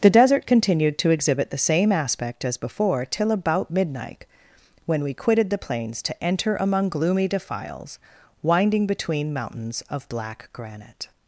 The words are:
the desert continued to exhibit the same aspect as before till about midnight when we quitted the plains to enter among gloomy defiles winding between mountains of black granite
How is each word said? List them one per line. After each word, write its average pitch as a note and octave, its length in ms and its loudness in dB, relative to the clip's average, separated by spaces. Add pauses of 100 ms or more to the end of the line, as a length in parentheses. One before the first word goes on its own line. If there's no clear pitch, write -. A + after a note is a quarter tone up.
the G3+ 80 8
desert B3+ 380 6
continued D#3+ 520 4
to E3 120 4
exhibit C#3+ 400 2
the C#3+ 80 -6
same F#3 320 2
aspect B2+ 520 -2
as B2 140 -2
before C3+ 480 -2
till G#3+ 260 -2
about F#3 380 0
midnight D#3+ 560 -4 (640)
when D3+ 160 0
we C#3 100 -4
quitted A3 380 0
the G3+ 80 -2
plains A#2 420 -6
to - 220 -8
enter F#3 320 -2
among G3 340 0
gloomy F3+ 380 0
defiles G#2+ 720 -8 (420)
winding G3+ 460 2
between D3+ 440 -2
mountains A#2 580 -6
of C#3 200 -8
black A2 460 -8
granite A2 560 -14 (180)